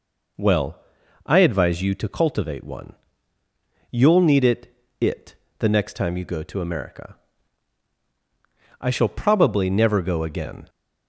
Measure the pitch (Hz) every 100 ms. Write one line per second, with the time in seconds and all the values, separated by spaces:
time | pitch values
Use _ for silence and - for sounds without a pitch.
0 | _ _ _ - 101 85 69 - _ _
1 | _ _ - 175 165 98 87 87 98 95
2 | 104 - 160 - 78 71 73 67 - -
3 | _ _ _ _ _ _ _ _ _ 120
4 | 139 180 175 139 127 117 - _ _ _
5 | 107 - - _ _ _ 110 107 98 -
6 | 90 90 90 82 78 98 87 80 - -
7 | - - _ _ _ _ _ _ _ _
8 | _ _ _ _ _ _ _ _ 131 -
9 | 117 - - 208 143 101 95 98 113 104
10 | 87 82 80 80 69 - - _ _ _